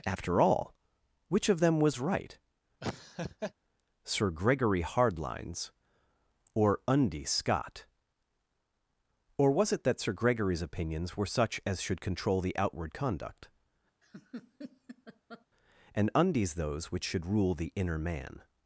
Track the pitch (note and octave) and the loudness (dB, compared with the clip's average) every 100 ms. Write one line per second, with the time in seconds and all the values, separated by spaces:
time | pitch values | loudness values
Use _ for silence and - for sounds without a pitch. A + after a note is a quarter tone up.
0 | F#2+ F#2+ - F2+ F3 - - _ _ _ | -4 -4 0 4 4 2 -2 _ _ _
1 | _ _ _ E3 - F3 E3+ D#3+ D3+ C3 | _ _ _ 0 2 4 4 4 2 2
2 | D3 G3 F2 - _ _ _ _ - - | -4 -4 -6 -20 _ _ _ _ -8 -8
3 | - - E3 - G#3 _ _ _ _ _ | -16 -12 -12 -8 -12 _ _ _ _ _
4 | - - G2+ D#2+ G2+ C3+ A#2 F#2 D#2 - | -8 -2 -2 2 2 4 4 2 0 2
5 | B2 D#2+ C#2 G#1+ - E2+ - _ _ _ | 2 0 -6 -8 -10 -10 -12 _ _ _
6 | _ _ _ _ _ A2 G#2+ G2 - C#3 | _ _ _ _ _ 2 4 4 2 4
7 | A#2+ D2+ C#2 - - F2 - - - _ | 2 0 -4 -4 0 -2 -2 -16 -20 _
8 | _ _ _ _ _ _ _ _ _ _ | _ _ _ _ _ _ _ _ _ _
9 | _ _ _ - C#3 C#3+ G#3 F#3+ C3 A#2 | _ _ _ 2 4 4 2 2 0 0
10 | - F#2 A#2+ A#2 G2 E2+ E2 - D#2+ D#2+ | -2 2 2 2 2 0 -2 -4 -4 -2
11 | F2 - G2+ - A2 - - F#2 - F#2 | -4 -4 -2 0 0 -2 -4 -4 -4 -4
12 | - A2+ - F#2+ F2+ - G2 - E2 - | -4 -2 0 0 0 -2 -2 -4 -10 -4
13 | C#3 E2+ A#1 - - _ _ _ _ _ | -4 -4 -8 -14 -20 _ _ _ _ _
14 | _ - _ A3+ - _ C#4+ _ - - | _ -20 _ -18 -18 _ -20 _ -20 -20
15 | - _ _ A#3 _ _ _ _ - - | -20 _ _ -20 _ _ _ _ -8 0
16 | G#2+ - F#3 C#3 F#2 F2 D2+ D2 - F2+ | 2 2 2 2 0 -2 -4 -4 -6 -6
17 | - F#2+ E2 G#2+ F#2 D#2+ E2 - F2+ D#2+ | -4 -4 0 2 2 0 -4 -4 -2 -2
18 | E2 D#2 - - _ _ | -4 -6 -10 -16 _ _